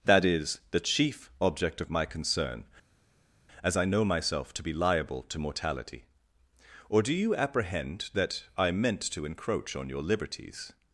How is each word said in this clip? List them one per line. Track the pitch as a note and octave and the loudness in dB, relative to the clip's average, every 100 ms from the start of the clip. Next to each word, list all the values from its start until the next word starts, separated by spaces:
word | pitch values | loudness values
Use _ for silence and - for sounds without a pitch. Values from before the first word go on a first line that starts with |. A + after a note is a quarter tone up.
That | - G2 | 8 6
is | F#2 E2 D2+ - _ | 8 2 0 -8 _
the | E2+ | -2
chief | - - D3 - - - | 0 0 0 -2 -18 0
object | F#2+ D2+ E2+ - | 0 2 -4 -4
of | E2+ | -4
my | E2 | -2
concern; | D#2 D#2+ D2+ - C#2 A#1 - - _ _ _ _ _ _ _ - | -2 -4 -2 -2 -2 -6 -14 -20 _ _ _ _ _ _ _ -2
as | F2+ F#2 | 0 2
I | F#2 | 4
know | G2+ | 4
myself | G#2+ E2+ - D2+ B1+ | 4 2 0 -2 -4
to | - | -8
be | D#2+ | -6
liable | D#2 F2+ E2+ C#2+ C2 | 0 2 2 0 -6
to | - D#2 | -6 -4
mortality. | D2+ - D#2+ C2+ - - - _ _ _ _ _ - - - | -4 -2 -4 -4 -8 -16 -18 _ _ _ _ _ -20 -20 2
Or | G#2+ | 2
do | A2 | 4
you | E3+ A3 | 0 0
apprehend | F#3+ C#3+ B2 F#2+ F2+ C2+ F#2 - | 0 0 0 0 -4 -4 -8 -4
that | G2+ F2+ - - - | 0 0 -2 -8 0
I | F2+ | 0
meant | F#2 B2 G2+ | 2 0 0
to | - - D2+ | -4 -6 -6
encroach | D#2+ - G2 - C2+ | -6 -2 -2 -4 -8
on | C2+ | -6
your | C2+ | -6
liberties? | D#2 G#2+ C#2 - - - - - _ | -2 -2 -2 -8 -12 -14 -16 -18 _